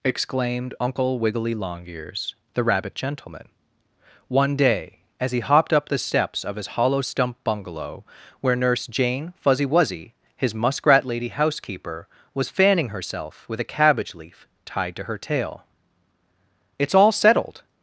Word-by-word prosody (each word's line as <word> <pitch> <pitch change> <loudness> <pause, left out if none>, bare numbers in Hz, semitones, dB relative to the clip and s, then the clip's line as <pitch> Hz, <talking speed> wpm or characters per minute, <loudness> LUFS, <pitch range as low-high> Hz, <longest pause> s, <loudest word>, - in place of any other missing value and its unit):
exclaimed 125 -1 -2
Uncle 130 0 -1
Wiggily 115 +1 -1
Longears, 85 -2 -7 0.2
the 120 - +1
rabbit 100 -3 0
gentleman, 140 +2 -8 0.8
one 140 +2 +2
day, 125 -8 +1 0.2
as 125 0 -2
he 120 - 0
hopped 150 +6 +4
up 150 -1 +3
the 140 - 0
steps - - -1
of 100 - -6
his 105 -1 -6
hollow 130 +3 +1
stump 125 -2 -2
bungalow 95 -7 -5 0.4
where 130 -2 +2
Nurse 125 0 +1
Jane 130 +8 -1
Fuzzy 140 0 +3
Wuzzy, 135 - +1 0.2
his 125 -4 -1
muskrat 135 +4 +4
lady 120 -1 -4
housekeeper, 100 - -4 0.3
was 135 -1 -2
fanning 190 -8 +4
herself 95 -4 -8
with 115 0 -6
a 120 - -2
cabbage 150 -9 +3
leaf 80 0 -18 0.2
tied - - -4
to - - -8
her - - -6
tail. - - -4 1.1
"It's 145 +6 0
all 200 +3 +9
settled." 215 +1 +3
125 Hz, 145 wpm, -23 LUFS, 110-140 Hz, 1.1 s, all